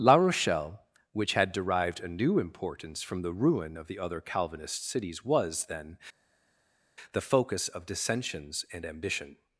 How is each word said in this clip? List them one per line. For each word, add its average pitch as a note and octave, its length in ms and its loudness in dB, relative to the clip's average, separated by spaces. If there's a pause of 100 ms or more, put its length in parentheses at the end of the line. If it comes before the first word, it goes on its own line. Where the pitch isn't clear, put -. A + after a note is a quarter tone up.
La B2+ 140 12
Rochelle, G2+ 640 2 (300)
which G#2 220 0
had G2 180 4
derived F2+ 480 0
a F2+ 80 -8
new A#2+ 320 2
importance E2 640 -6
from F#2 180 -4
the F2 100 -2
ruin F2+ 460 2
of E2 140 -12
the F#2+ 100 -8
other E2+ 220 -4
Calvinist D#2+ 680 -4
cities, F#2 380 -6
was, A2+ 400 0
then, D#2+ 320 -10 (1160)
the G#2 80 0
focus B2 480 0
of F2 180 -10
dissensions F2+ 840 -4
and E2+ 140 -10
ambition. D#2+ 500 -6 (240)